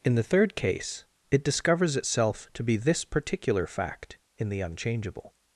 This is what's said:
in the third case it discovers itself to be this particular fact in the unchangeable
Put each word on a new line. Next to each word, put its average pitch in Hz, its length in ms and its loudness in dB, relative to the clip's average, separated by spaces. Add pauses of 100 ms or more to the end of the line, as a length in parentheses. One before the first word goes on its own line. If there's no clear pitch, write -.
in 123 120 4
the 113 80 2
third 196 320 2
case - 500 -4 (240)
it 139 140 2
discovers 165 520 0
itself - 600 0
to - 80 -6
be 117 120 2
this 123 300 0
particular 104 640 0
fact - 500 -8 (220)
in 110 100 -2
the 98 120 -2
unchangeable 98 720 -6 (220)